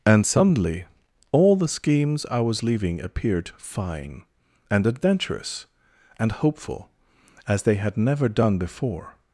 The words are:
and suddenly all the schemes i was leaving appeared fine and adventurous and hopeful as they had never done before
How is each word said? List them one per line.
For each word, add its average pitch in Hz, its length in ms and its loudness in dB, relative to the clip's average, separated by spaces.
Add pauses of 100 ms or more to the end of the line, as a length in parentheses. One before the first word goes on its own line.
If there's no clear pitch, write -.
and 107 200 6
suddenly 90 600 2 (460)
all 190 240 6
the 185 120 0
schemes 147 640 0
i 120 100 -2
was 113 240 -2
leaving 101 380 0
appeared 90 560 -2
fine 78 680 -8 (480)
and 101 140 2
adventurous - 800 -2 (520)
and 113 140 -2
hopeful - 580 -4 (580)
as 101 160 0
they 107 120 4
had 101 220 -4
never 131 320 0
done 107 280 2
before 87 580 -6 (180)